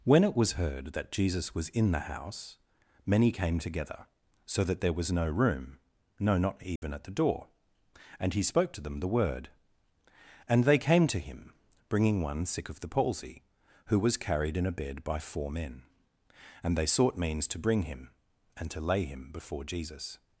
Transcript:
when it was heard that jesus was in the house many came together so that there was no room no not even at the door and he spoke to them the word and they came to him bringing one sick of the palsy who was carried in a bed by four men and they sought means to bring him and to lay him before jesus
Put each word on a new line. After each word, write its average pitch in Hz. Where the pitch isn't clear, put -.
when 151
it 202
was 117
heard 71
that 73
jesus 92
was 82
in 110
the 73
house -
many 110
came 85
together 80
so -
that 87
there 87
was 82
no 85
room 76
no 101
not 95
even 82
at 73
the -
door 151
and 95
he 98
spoke 175
to -
them 73
the 87
word 92
and 120
they 143
came 170
to 101
him 62
bringing 107
one 76
sick -
of -
the -
palsy -
who 107
was 113
carried 78
in 90
a 95
bed 69
by 78
four 73
men 71
and 85
they 80
sought 127
means 78
to 87
bring 110
him 65
and 80
to -
lay 90
him 67
before 71
jesus 80